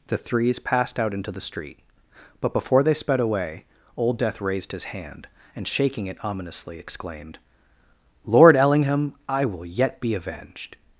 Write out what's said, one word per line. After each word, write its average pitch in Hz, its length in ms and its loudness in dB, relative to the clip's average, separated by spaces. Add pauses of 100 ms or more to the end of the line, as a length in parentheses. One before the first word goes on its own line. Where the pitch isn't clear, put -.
The 107 100 -2
threes 120 420 -2
passed - 400 -2
out 110 140 -2
into 101 180 -6
the 95 100 -8
street; 76 380 -10 (600)
but - 160 -4
before 127 300 4
they 151 100 2
sped 135 260 -2
away, 95 460 -4 (300)
Old 120 220 0
Death 113 220 -2
raised 98 320 -4
his 90 120 -8
hand, 78 440 -14 (280)
and 98 120 -8
shaking 131 400 -2
it - 160 -10
ominously, 87 540 -8
exclaimed, 78 600 -12 (880)
"Lord 143 300 10
Ellingham, 143 580 2 (160)
I 135 160 0
will 90 200 -6
yet 110 340 -2
be 113 140 -2
avenged!" - 640 -10 (240)